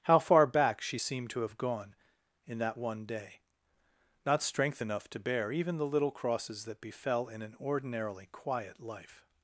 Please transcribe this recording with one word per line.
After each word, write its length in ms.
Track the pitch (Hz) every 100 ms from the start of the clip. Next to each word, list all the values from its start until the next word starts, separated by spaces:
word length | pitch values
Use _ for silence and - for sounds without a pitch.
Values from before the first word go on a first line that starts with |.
How 120 | - 165
far 300 | - 170 143
back 340 | 147 131 107
she 160 | -
seemed 340 | 127 - 131 120
to 100 | 123
have 160 | 110 110
gone 380 | 127 113 101 101 _ _ _ _
in 140 | - 117
that 200 | 113 113
one 280 | 120 110
day 360 | 107 110 98 - _ _ _ _ _ _ _ _
not 180 | 139 151
strength 400 | - - 143 -
enough 260 | 110 104 -
to 120 | 107
bear 320 | 101 123 107
even 260 | 151 170 165
the 80 |
little 240 | 147 147 143
crosses 560 | - 123 117 - 107
that 160 | 110 107
befell 460 | 110 - 135 120 123
in 160 | 110
an 120 | 110 107
ordinarily 680 | 139 143 131 117 107 95 95
quiet 480 | - - 123 98 -
life! 480 | 113 104 - - _ _